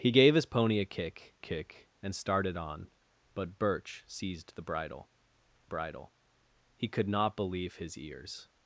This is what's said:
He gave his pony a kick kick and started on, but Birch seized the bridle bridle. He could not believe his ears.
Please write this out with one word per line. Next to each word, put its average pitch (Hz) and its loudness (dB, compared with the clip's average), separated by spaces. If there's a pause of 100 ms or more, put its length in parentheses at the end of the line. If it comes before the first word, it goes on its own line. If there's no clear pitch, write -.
He 127 4
gave 131 10
his 156 4
pony 113 2
a 98 0
kick - -8
kick - -10 (120)
and 98 -6
started 95 0
on, 82 -8 (460)
but 95 -6
Birch 98 -2
seized 87 -8
the 87 -10
bridle 80 -6 (560)
bridle. 80 -8 (640)
He - -4
could 104 0
not 104 2
believe 92 -4
his 85 -10
ears. 65 -14 (180)